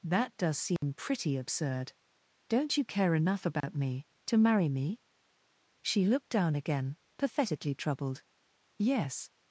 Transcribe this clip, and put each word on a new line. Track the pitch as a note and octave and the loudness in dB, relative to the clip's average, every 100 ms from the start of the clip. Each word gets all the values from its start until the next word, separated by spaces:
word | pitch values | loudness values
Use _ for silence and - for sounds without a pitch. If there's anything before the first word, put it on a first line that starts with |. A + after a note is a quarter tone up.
That | E3 F#3 B3 - | 0 0 -2 -2
does | E3 D3+ | -2 -2
seem | - F3 C#3+ | -2 -2 -2
pretty | - - C4+ D3+ C3+ | -6 -6 -4 -2 -2
absurd! | B2+ - D3 B2+ B2+ _ _ _ _ _ _ | -4 -4 -2 -2 -6 _ _ _ _ _ _
Don't | A3+ D4 | -2 0
you | - | -2
care | B3 G3+ F#3 | -2 2 2
enough | D#3+ E3 G3 | 4 2 0
about | E3 D3 - | -2 -4 -4
me | C#3+ C3+ B2+ - _ | -4 -2 -4 -10 _
to | - A3+ | 0 4
marry | A3+ A3 D#3+ | 6 4 2
me?" | C3+ C#3 A3+ _ _ _ _ _ _ _ _ | 0 -2 -6 _ _ _ _ _ _ _ _
She | - G#3 | -2 2
looked | F#3 C4+ _ | 4 2 _
down | A3+ E3+ | 0 2
again, | D3 - C#3+ C3+ D3 _ - | 0 0 -2 -2 -6 _ -4
pathetically | C#4 - B3+ D3+ D3 | -2 0 -2 -2 -2
troubled. | C#3 D#3 C3+ C3+ C3 _ _ _ _ _ _ | -2 -4 -2 -4 -6 _ _ _ _ _ _
"Yes." | G#3 C4+ D3 - - _ _ | 0 0 -2 -6 -12 _ _